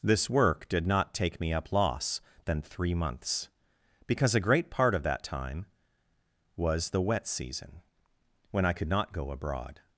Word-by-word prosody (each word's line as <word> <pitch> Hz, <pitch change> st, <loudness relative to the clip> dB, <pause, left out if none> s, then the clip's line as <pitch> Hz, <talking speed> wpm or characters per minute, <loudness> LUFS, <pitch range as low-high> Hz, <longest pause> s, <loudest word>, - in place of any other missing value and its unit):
This 110 Hz, -3 st, +4 dB
work -, -, +4 dB
did 85 Hz, -1 st, 0 dB
not 95 Hz, 0 st, +2 dB
take 85 Hz, -1 st, -1 dB
me 80 Hz, -1 st, -1 dB
up 80 Hz, -, -3 dB
loss 100 Hz, -10 st, +1 dB, 0.2 s
than 75 Hz, -2 st, -1 dB
three 85 Hz, +3 st, -3 dB
months, 80 Hz, -7 st, -2 dB, 0.6 s
because 125 Hz, 0 st, +3 dB
a 115 Hz, -, +6 dB
great 135 Hz, -, +3 dB
part 125 Hz, -5 st, +4 dB
of 85 Hz, -, -2 dB
that -, -, -1 dB
time 70 Hz, +9 st, -7 dB, 0.9 s
was 80 Hz, 0 st, 0 dB
the 95 Hz, -, +1 dB
wet 105 Hz, +3 st, 0 dB
season, 65 Hz, +1 st, -5 dB, 0.7 s
when 95 Hz, -2 st, +2 dB
I 90 Hz, -, +4 dB
could 90 Hz, -, -5 dB
not -, -, 0 dB
go 70 Hz, 0 st, -5 dB
abroad. 70 Hz, -3 st, -7 dB
85 Hz, 170 wpm, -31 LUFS, 75-100 Hz, 0.9 s, a